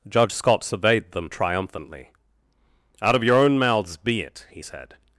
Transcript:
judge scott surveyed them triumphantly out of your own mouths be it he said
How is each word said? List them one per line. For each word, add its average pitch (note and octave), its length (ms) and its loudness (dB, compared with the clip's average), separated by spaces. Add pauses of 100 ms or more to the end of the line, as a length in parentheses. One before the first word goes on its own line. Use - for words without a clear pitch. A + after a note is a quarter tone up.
judge A#2 240 2
scott - 320 0
surveyed G#2+ 480 0
them E2+ 180 -8
triumphantly E2+ 840 -6 (920)
out A#2 140 2
of A#2 80 0
your B2 140 4
own C#3 200 4
mouths G#2+ 400 0
be A#2 240 -4
it - 300 -16
he E2+ 100 -18
said C#2 380 -18 (220)